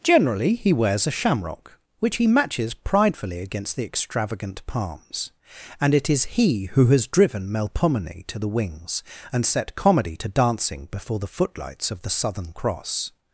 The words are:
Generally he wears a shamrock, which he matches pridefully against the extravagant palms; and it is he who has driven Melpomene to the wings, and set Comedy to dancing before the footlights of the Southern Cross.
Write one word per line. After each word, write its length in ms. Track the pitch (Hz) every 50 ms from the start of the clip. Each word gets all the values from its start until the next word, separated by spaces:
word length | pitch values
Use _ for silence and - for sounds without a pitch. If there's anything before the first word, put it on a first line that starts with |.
| -
Generally 520 | 330 349 311 180 127 104 98 117 175 233
he 180 | 233 - 202 165
wears 320 | 113 113 101 98 107 -
a 60 | 156
shamrock, 680 | - - - 233 156 107 87 80 - - _ - - _ _ _ _ _
which 180 | - 233 -
he 80 | - 240
matches 480 | 220 226 277 285 - - - 113 117 -
pridefully 680 | _ _ - - 196 214 208 - - - 92 87 87
against 360 | 95 95 - 101 101 - -
the 100 | - 117
extravagant 800 | - - - - - - 120 107 101 113 98 - 98 95 - -
palms; 640 | - - 123 104 87 76 - _ _ - - - - _ _ _ _ - - - - - -
and 140 | 143 143 143
it 160 | 143 - -
is 160 | 151 135 -
he 400 | - - - 240 190 123 101 95
who 220 | 92 - 135 131
has 200 | 117 139 135 117
driven 400 | - - 185 202 - - 101 95
Melpomene 800 | 98 104 110 107 104 - - - 165 139 110 85 78 85 85 87
to 120 | - - 110
the 80 | 107
wings, 560 | 104 104 117 110 87 78 78 85 - - - - - - - - -
and 140 | - 123 117
set 300 | - - 135 - - -
Comedy 420 | - - 196 190 143 98 85 80
to 120 | - -
dancing 600 | 107 - 131 123 120 117 - - - 80 69 73 -
before 300 | - 101 - - 113 104
the 80 | 101
footlights 640 | 98 - - - - _ - 69 65 67 - - -
of 100 | 107 90
the 80 | - 92
Southern 440 | - - - 110 98 107 90 82 -
Cross. 580 | - - 117 90 80 - - - - - - _ _ _ _